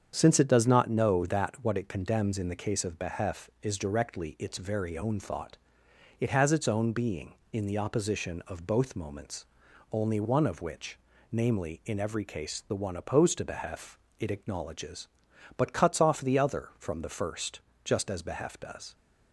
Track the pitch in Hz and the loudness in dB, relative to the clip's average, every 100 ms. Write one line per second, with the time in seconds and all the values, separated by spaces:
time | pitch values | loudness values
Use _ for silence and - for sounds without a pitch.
0 | _ - 160 160 135 123 113 123 117 110 | _ 6 6 8 6 6 8 6 6 2
1 | 110 90 90 101 95 - 117 98 92 101 | 4 4 2 0 -2 -2 -2 -2 -4 -6
2 | 95 110 101 101 87 87 - 98 92 80 | 0 0 0 -2 -4 -4 -2 -2 -4 -6
3 | 87 - 101 80 - _ 107 101 101 110 | -6 -2 -4 -4 -14 _ -6 -2 0 0
4 | 117 - 80 - 101 - 92 104 90 82 | 0 -4 -8 -8 -10 -8 -4 -4 -4 -4
5 | 110 104 - 76 - - _ _ _ _ | -4 -4 -4 -8 -8 -16 _ _ _ _
6 | - _ 120 135 143 156 127 110 113 110 | -20 _ 0 4 4 4 4 2 2 0
7 | 120 85 67 - _ 113 101 104 104 120 | -2 -4 -8 -20 _ -4 -2 -2 0 -2
8 | 104 98 98 85 - 87 87 110 131 98 | 0 -2 -4 -8 -8 -10 0 2 2 -4
9 | 76 71 69 - - _ _ - _ 110 | -8 -10 -12 -14 -16 _ _ -20 _ -2
10 | 110 107 107 135 139 80 85 69 - - | 0 0 2 4 2 0 -8 -8 -14 -16
11 | _ _ _ 113 117 107 82 82 - 101 | _ _ _ 0 2 0 -2 -8 -6 -4
12 | 107 110 95 82 76 - _ 101 101 87 | -2 -4 -6 -8 -8 -10 _ -4 -4 -6
13 | - 135 170 - 87 78 82 80 - - | 2 4 4 2 -6 -6 -8 -10 -14 -20
14 | _ _ 107 98 - 92 76 82 76 - | _ _ -6 -4 -4 -4 -6 -10 -12 -12
15 | - _ _ - - - 127 - 175 - | -16 _ _ -20 -18 -2 -2 4 4 6
16 | 160 147 131 135 135 76 71 - - 80 | 4 4 2 2 2 -2 -8 -12 -8 -6
17 | 80 - 90 - - - _ _ - 113 | -8 -6 -6 -6 -10 -12 _ _ -2 -2
18 | - 92 85 82 - - - - - - | 0 -6 -6 -8 -8 -10 -14 -14 -16 -20
19 | _ _ _ | _ _ _